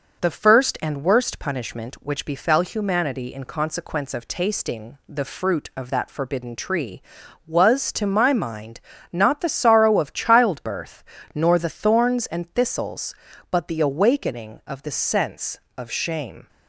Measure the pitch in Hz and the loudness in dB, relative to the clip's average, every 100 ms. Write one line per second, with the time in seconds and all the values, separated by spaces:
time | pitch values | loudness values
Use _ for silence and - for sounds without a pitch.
0 | _ _ 175 - 214 226 269 - 156 143 | _ _ -4 2 6 6 4 -4 -4 -2
1 | 156 226 - - 151 135 117 117 117 - | 2 2 2 -6 -6 -4 -6 -8 -10 -10
2 | - 143 - 139 - 160 180 220 202 175 | -6 -6 -6 -6 2 2 2 -4 -2 0
3 | 160 127 123 135 131 156 156 - - 156 | -2 -4 -8 -10 -8 -4 -4 -4 -6 -6
4 | 135 123 - - 185 208 - 113 110 139 | -4 -8 -8 -4 -4 -2 -6 -8 -10 -18
5 | - 147 135 - 185 165 - - 123 131 | -12 -8 -8 -2 0 0 -4 -10 -4 -2
6 | - - 131 131 123 117 - 185 117 - | -2 -6 -4 -4 -6 -10 -4 -4 -4 -10
7 | _ - - - - 160 196 269 - - | _ -20 -20 -20 -2 4 6 4 -2 -2
8 | 202 196 254 254 127 107 110 117 - - | 0 2 2 2 -2 -6 -12 -16 -20 -20
9 | - 170 214 294 330 - 233 220 220 208 | -10 0 2 2 -4 2 6 6 6 4
10 | 147 - - 233 233 151 110 98 82 - | 0 -4 6 6 6 0 -6 -6 -10 -16
11 | - - - 151 165 175 156 - 214 226 | -20 -20 -10 0 2 4 0 0 2 4
12 | 240 247 - 175 170 - 240 - 101 - | 2 0 -2 -6 -4 -2 -2 -2 -6 -8
13 | - - - - _ 175 - 160 147 139 | -12 -12 -20 -20 _ -2 -2 0 0 4
14 | 208 277 160 120 110 113 - 139 151 - | 2 2 -4 -6 -12 -14 -12 -10 -8 -6
15 | - 208 131 80 - - _ - 120 - | -2 -2 -2 -6 -10 -10 _ -12 -8 -6
16 | - 160 117 80 - _ | -4 -4 -8 -12 -20 _